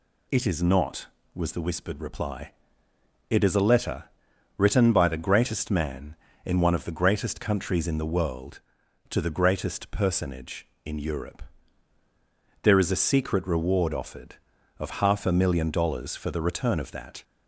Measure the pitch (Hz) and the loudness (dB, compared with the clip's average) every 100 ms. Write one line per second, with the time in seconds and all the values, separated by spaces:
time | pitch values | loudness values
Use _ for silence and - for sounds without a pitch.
0 | _ _ _ 131 113 80 87 95 71 - | _ _ _ 0 0 0 4 4 2 -6
1 | - _ _ - 80 - 82 82 - 73 | -16 _ _ -6 -6 -2 -4 -4 -8 -8
2 | 76 - 73 65 73 _ _ _ _ _ | -10 -6 -6 -6 -14 _ _ _ _ _
3 | _ _ _ 110 98 98 104 120 - 67 | _ _ _ 2 4 4 4 2 2 -10
4 | - _ _ _ _ - 101 131 117 98 | -14 _ _ _ _ 2 4 6 6 6
5 | 87 80 87 101 127 110 - 95 76 65 | 4 2 2 2 2 -4 0 0 0 -6
6 | 76 - _ _ 90 90 87 85 - 80 | -14 -16 _ _ -2 2 2 2 -4 0
7 | 92 104 110 - - 104 - 90 80 78 | 0 0 -4 -6 -4 -4 0 -2 0 -2
8 | 80 87 80 64 65 - _ _ _ _ | -2 0 -2 -4 -12 -16 _ _ _ _
9 | _ - 80 76 90 95 92 - - - | _ -2 -2 2 2 2 -4 -6 -8 -2
10 | 98 - 71 65 64 - - _ 78 76 | 0 0 -6 -10 -12 -16 -18 _ -8 -6
11 | 73 76 64 - - - _ _ _ _ | -4 -6 -8 -12 -16 -16 _ _ _ _
12 | _ _ _ _ _ _ 107 98 87 90 | _ _ _ _ _ _ 6 6 4 0
13 | - 135 - 95 90 85 85 95 82 71 | 2 0 2 -2 0 0 2 2 0 -2
14 | 65 64 62 - _ _ _ _ 78 - | -8 -14 -18 -20 _ _ _ _ -10 -2
15 | 101 101 95 90 92 87 80 80 85 65 | 0 0 2 2 4 2 0 0 -2 -2
16 | 69 - - 82 82 - 123 87 69 67 | -8 -8 -6 -2 -4 -2 -2 -2 -4 -10
17 | 62 - _ _ | -14 -18 _ _